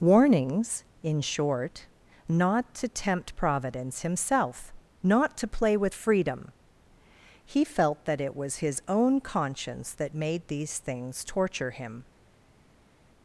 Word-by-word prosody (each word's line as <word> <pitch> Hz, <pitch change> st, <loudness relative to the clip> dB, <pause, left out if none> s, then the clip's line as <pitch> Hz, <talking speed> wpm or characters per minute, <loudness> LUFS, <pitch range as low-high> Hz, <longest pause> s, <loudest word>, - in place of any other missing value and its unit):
Warnings, 215 Hz, -, +6 dB, 0.2 s
in 155 Hz, -2 st, 0 dB
short, 140 Hz, -3 st, -2 dB, 0.4 s
not 185 Hz, +9 st, +2 dB
to 250 Hz, -, -3 dB
tempt 190 Hz, -6 st, -3 dB
Providence 130 Hz, -2 st, -2 dB
himself, 180 Hz, -, 0 dB, 0.3 s
not 230 Hz, +11 st, +4 dB
to 240 Hz, -, -2 dB
play 215 Hz, 0 st, +2 dB
with 200 Hz, -2 st, +1 dB
freedom! 205 Hz, -2 st, 0 dB, 0.9 s
"He 290 Hz, +1 st, +2 dB
felt 150 Hz, -, +1 dB
that 150 Hz, -2 st, 0 dB
it 140 Hz, 0 st, -4 dB
was 140 Hz, -1 st, -4 dB
his 145 Hz, -5 st, -1 dB
own 245 Hz, +8 st, +4 dB
conscience 135 Hz, -, -4 dB
that 150 Hz, -1 st, -6 dB
made 160 Hz, +2 st, -3 dB
these 150 Hz, 0 st, -4 dB
things 130 Hz, -1 st, -7 dB
torture 185 Hz, -9 st, -2 dB
him. 120 Hz, 0 st, -12 dB
160 Hz, 120 wpm, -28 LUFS, 140-210 Hz, 0.9 s, Warnings